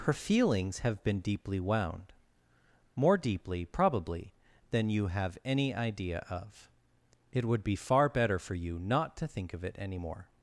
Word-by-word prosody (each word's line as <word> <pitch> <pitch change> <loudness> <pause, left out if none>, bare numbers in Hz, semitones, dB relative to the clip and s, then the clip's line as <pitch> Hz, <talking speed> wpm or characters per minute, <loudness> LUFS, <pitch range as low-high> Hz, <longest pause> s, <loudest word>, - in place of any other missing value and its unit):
Her 150 - +5
feelings 145 - +2
have 110 -4 -1
been 105 -2 +1
deeply 100 0 -3
wound 95 -2 -1 0.8
more 170 +10 +7
deeply, 90 - -3
probably, 95 - +1 0.4
than 110 -2 +2
you 105 -1 +1
have 95 -1 -3
any 135 +1 +1
idea 100 -7 -3
of. 100 +4 -10 0.6
It 125 -2 0
would 115 -2 +1
be 105 -1 +1
far 135 +8 +5
better 115 -8 +2
for 95 - -7
you 85 -1 -5
not 125 - +1
to 160 - -3
think 95 - -8
of 85 - -9
it 90 - -6
any 95 -2 -6
more. 85 -3 -9
100 Hz, 165 wpm, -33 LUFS, 90-125 Hz, 0.8 s, more